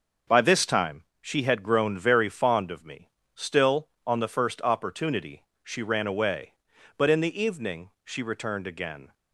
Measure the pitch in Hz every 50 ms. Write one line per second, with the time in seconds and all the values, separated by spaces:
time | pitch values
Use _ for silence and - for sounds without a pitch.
0 | _ _ _ _ _ _ 120 120 113 160 185 175 - - 120 101 90 80 73 82
1 | _ _ _ _ _ - - 151 123 135 123 107 95 107 113 113 110 107 101 90
2 | 90 120 123 117 110 101 - - 135 123 117 107 95 85 87 76 80 78 69 -
3 | - _ _ _ _ _ _ - - - - 147 135 131 135 151 151 _ _ _
4 | _ 127 120 117 113 110 - 131 123 113 - - - 120 113 - - 98 - -
5 | 160 160 139 101 80 73 71 - _ _ _ _ _ - - 127 113 104 113 107
6 | 107 104 95 101 110 101 90 73 - - _ _ _ _ _ _ - - _ -
7 | 139 143 156 160 160 165 160 196 214 226 190 156 117 101 85 82 87 95 _ _
8 | _ - - 131 120 113 110 - - 110 104 98 90 95 82 - 87 82 76 71
9 | 67 67 _ _ _ _